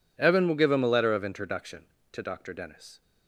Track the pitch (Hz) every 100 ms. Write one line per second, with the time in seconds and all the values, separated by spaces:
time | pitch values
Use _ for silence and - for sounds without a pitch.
0 | _ - 147 190 180 151 151 139 123 120
1 | 113 107 101 95 92 95 - 82 _ _
2 | _ - 98 92 - 87 82 76 - -
3 | _ _